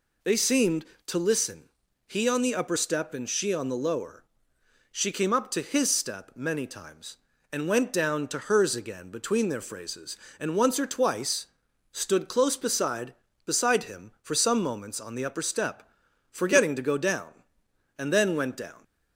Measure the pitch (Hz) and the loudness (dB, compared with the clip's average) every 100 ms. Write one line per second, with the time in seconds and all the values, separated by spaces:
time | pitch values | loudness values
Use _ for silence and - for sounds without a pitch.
0 | _ _ 175 226 - 262 208 160 - - | _ _ 0 2 4 4 4 2 -4 -16
1 | - 175 180 220 - 85 - _ _ _ | -4 0 2 2 0 -6 -20 _ _ _
2 | _ 196 233 247 254 196 170 170 - 156 | _ 0 2 2 2 0 -2 -2 0 -2
3 | 156 135 120 - 202 170 131 123 151 151 | -2 -6 -4 -2 0 0 -2 0 0 -2
4 | 85 - _ _ _ _ _ _ _ - | -4 -14 _ _ _ _ _ _ _ -4
5 | 202 - 190 247 254 170 - 285 254 - | -4 0 2 2 0 -4 0 0 2 0
6 | - 98 - 120 147 156 123 104 80 80 | -2 -8 -12 -6 -4 -2 -4 -10 -16 -16
7 | - - _ _ _ 147 156 226 254 180 | -18 -18 _ _ _ -4 2 2 2 0
8 | 156 151 143 143 - 208 180 120 113 92 | 2 0 -2 -6 2 4 4 0 -6 -12
9 | 90 113 - 220 208 127 - 95 85 87 | -12 -12 0 2 2 -2 -6 -10 -10 -12
10 | 80 - - - 156 170 254 247 269 - | -12 -16 -18 -8 -2 2 2 2 -4 2
11 | 240 113 135 - - _ _ _ _ - | 2 2 -4 -4 -6 _ _ _ _ -10
12 | - 190 - 240 277 262 233 - - 117 | 0 0 0 2 2 0 -2 0 0 -2
13 | 127 - _ _ - - 240 233 - 92 | -8 -12 _ _ -2 0 2 2 0 -14
14 | 101 _ - 151 226 233 160 110 101 107 | -18 _ -4 2 4 2 0 -4 -8 -10
15 | 110 120 135 147 156 - 170 - - _ | -8 -6 -4 -4 -4 -2 -2 -6 -20 _
16 | _ _ _ - 180 285 180 131 135 143 | _ _ _ -4 4 6 6 0 0 2
17 | 180 156 82 - _ _ _ _ _ - | 2 0 -4 -18 _ _ _ _ _ -8
18 | 139 190 202 156 131 120 92 - _ _ | 2 4 4 2 -2 -4 -12 -12 _ _
19 | _ | _